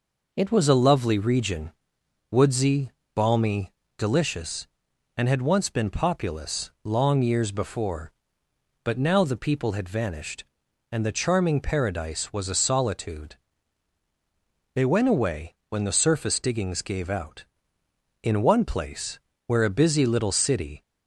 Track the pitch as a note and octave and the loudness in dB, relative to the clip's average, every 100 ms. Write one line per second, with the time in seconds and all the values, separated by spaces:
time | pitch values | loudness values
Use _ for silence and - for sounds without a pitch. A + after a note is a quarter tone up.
0 | _ _ _ - G3 A3+ D3 C3 B2+ C#3+ | _ _ _ -4 2 4 6 6 6 6
1 | A#2+ G#2+ G#2+ B2+ G#2 E2 D#2 _ _ _ | 4 2 2 0 0 -6 -8 _ _ _
2 | _ _ _ A2+ C#3+ B2+ C#3 C#3+ C3 _ | _ _ _ 4 4 4 2 0 -4 _
3 | _ - G#2+ A#2 A2 G2+ F#2+ _ _ - | _ 0 2 4 2 -2 -6 _ _ -6
4 | G#2+ C#3 D3+ - D#2+ - - _ _ _ | 0 0 0 -6 -10 -12 -14 _ _ _
5 | _ - B2 C3+ B2+ G3 - - G#2+ - | _ -4 0 0 2 0 0 -2 -2 0
6 | E3+ E3+ F#2 D#2 D2+ - - _ G#2+ A2 | -2 -2 -6 -8 -8 -8 -10 _ -4 0
7 | C#3 C#3 A#2+ A#2 A2 G2+ F#2+ - G#2 E2 | 2 2 2 0 0 -4 -6 -4 -4 -6
8 | D#2 _ _ _ _ _ _ _ - A#2 | -10 _ _ _ _ _ _ _ -6 -2
9 | D3 G3 E3 B2 - C#3+ A2+ G2+ F2+ G#2+ | 2 2 2 -2 -2 -2 -2 -4 -4 -4
10 | A2 D#2 - - - _ _ _ _ A#2 | -4 -6 -12 -14 -18 _ _ _ _ -4
11 | A2 - - F#3 F3 C#3+ - D#3 A#2 E2+ | -2 -2 0 2 2 0 0 0 0 -2
12 | D#2+ D2+ - G#2 F#2+ F2+ - C3 B2 F#2 | -6 -8 -6 -6 -4 -2 0 0 0 -4
13 | - D#2+ D2+ - _ _ _ _ _ _ | -10 -12 -14 -18 _ _ _ _ _ _
14 | _ _ _ _ _ _ _ - C3 F#3 | _ _ _ _ _ _ _ -2 2 2
15 | C4 F3+ G2 D2+ D#2+ _ _ G#2 G2+ - | 2 2 0 -2 -12 _ _ -4 0 2
16 | D#3+ D3+ A2 - B2+ A2+ F#2 F2 - F#2+ | 2 2 0 -2 -2 -2 -4 -6 -6 -6
17 | E2+ G2 D#2+ - - _ _ _ _ _ | -4 -6 -6 -18 -20 _ _ _ _ _
18 | _ _ A#2 G#2 B2 A#3 G3 - D2 C#2 | _ _ 0 2 4 2 2 -4 -6 -10
19 | - - _ _ - A#2 A2 G2 D#3+ D3+ | -12 -12 _ _ -2 2 2 4 2 4
20 | B2+ A#2 G#2+ - - A#2+ D2+ D2 _ _ | 2 2 0 0 0 -2 -4 -12 _ _